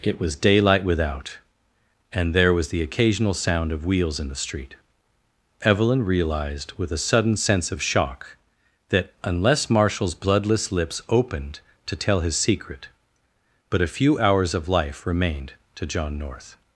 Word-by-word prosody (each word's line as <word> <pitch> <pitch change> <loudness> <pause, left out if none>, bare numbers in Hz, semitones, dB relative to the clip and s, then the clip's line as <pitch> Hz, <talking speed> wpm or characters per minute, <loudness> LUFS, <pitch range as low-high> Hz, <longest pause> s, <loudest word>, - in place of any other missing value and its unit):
It 105 - -2
was 85 -5 -3
daylight 100 +3 +5
without, 80 -6 -3 0.7
and 85 -2 -2
there 90 -1 +6
was 85 -3 -1
the 85 - -3
occasional 105 +3 +1
sound 85 -3 -1
of 80 0 -6
wheels 90 -5 0
in 75 -3 -7
the 65 0 -7
street. - - -8 0.9
Evelyn 115 +5 +3
realized 75 -7 -3
with 90 -2 -6
a 80 -4 -2
sudden 115 -2 +3
sense 100 -5 +1
of - - -5
shock - - -2 0.5
that - - 0
unless 115 +11 +1
Marshall's 105 -4 +2
bloodless 105 +3 +1
lips 85 -3 -3
opened 80 - -1 0.3
to - - -5
tell 100 -4 0
his 80 -3 -2
secret, - - -1 0.8
but - - 0
a - - -1
few 145 +2 +3
hours 95 -3 +2
of 90 -2 -5
life 75 -6 -1
remained 85 -6 -3 0.2
to - - -7
John 75 -1 -5
North. 70 -3 -12
90 Hz, 155 wpm, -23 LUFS, 80-105 Hz, 0.9 s, there